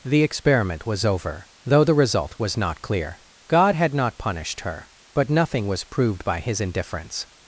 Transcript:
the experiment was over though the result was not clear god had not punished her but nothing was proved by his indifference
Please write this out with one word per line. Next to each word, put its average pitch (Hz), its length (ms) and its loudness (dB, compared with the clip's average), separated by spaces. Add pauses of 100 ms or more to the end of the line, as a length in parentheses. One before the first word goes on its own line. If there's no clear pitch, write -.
the 147 200 4
experiment 113 600 0
was 107 200 -2
over 92 420 -2 (180)
though 143 180 6
the 160 100 4
result 107 460 2
was 107 180 -2
not 90 240 -2
clear 85 400 -4 (260)
god 180 280 4
had 160 200 0
not 127 240 -2
punished 85 440 -6
her - 280 -10 (240)
but 135 160 0
nothing 151 380 0
was 95 160 -2
proved 110 400 -2
by 85 160 -2
his 104 220 -4
indifference 90 680 -6 (200)